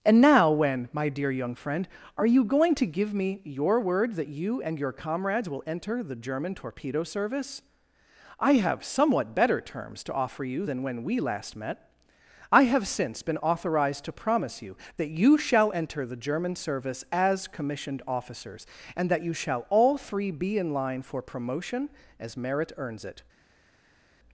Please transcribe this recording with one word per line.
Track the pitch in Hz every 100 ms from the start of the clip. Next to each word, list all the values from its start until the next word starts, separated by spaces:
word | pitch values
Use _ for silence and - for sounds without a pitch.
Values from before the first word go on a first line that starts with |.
"And | - 226
now, | 285 269 160
when, | 151 147 127 120
my | 151 151
dear | 139 139
young | 131 123
friend, | 120 147 156 190 - - -
are |
you | 220 254
going | 208 277 339
to | 320 202
give | 156 214
me | 208 190 190
your | 156 135 156 233
word | 190 180 240
that | 180 147
you | 143 185 254
and | 165 160
your | 139
comrades | - 160 170 196 214 185
will | 135 -
enter | 170 202 240
the | 180
German | 120 120 135 170
torpedo | 196 123 - 139 139
service? | 170 208 208 277 262 - _ _ _ _ _ _ - -
I | 254
have | 269 180 127
somewhat | - - 302 165 110
better | 113 247 139
terms | - 123 110 107
to | -
offer | 135 127 -
you | 135 131
than | 202 127
when | 135 120
we | 120 -
last | 135 104 - 107
met. | 110 190 _ _ _ _ _ - -
I | 233
have | 254 254 196
since | - 143 113
been | - 156
authorized | 156 170 185 156 143 143
to | -
promise | - 220 226 131 -
you | 101 95 - -
that | 156
you | 160 233 294
shall | - 226 214
enter | 175 160 151
the | 123 123
German | 135 156 180 180
service | - 135 131 127 -
as | 175 190 190 -
commissioned | - 143 147 - 135
officers, | - 127 - 120 110 - - - - -
and | 180
that | 165
you | 170
shall | 156 - 127 -
all | 208 247 285
three | - 202 202
be | 147 190 214
in | 170
line | 139 131 131
for | 135 135
promotion | - 135 120 143 175 247 285 - - _
as | 113 127
merit | 127 139 156 -
earns | 127 110
it. | 98 - _ _ _ _ _ _ _ _ _ _ _